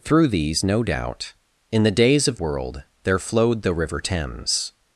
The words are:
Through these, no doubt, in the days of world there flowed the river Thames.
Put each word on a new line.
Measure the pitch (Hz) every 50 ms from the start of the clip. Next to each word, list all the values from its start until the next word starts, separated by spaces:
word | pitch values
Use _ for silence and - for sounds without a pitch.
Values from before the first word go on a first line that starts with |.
Through | _ - 151 160 165 139
these, | 104 85 73 76 80 - -
no | 95 101 113 117
doubt, | 92 80 64 60 60 62 _ - - - _ _ _ _ _ _ _
in | - 110 107
the | 110
days | 95 117 117 127 143 147 139
of | - 139 -
world | 82 78 71 67 64 64 71 71 - _ _ _
there | _ 98 95 92
flowed | - - 113 113 113 120 120 110
the | 98 98 85
river | 82 82 76 - -
Thames. | - - 95 85 73 64 58 - - - - - - - _ _ _ _ _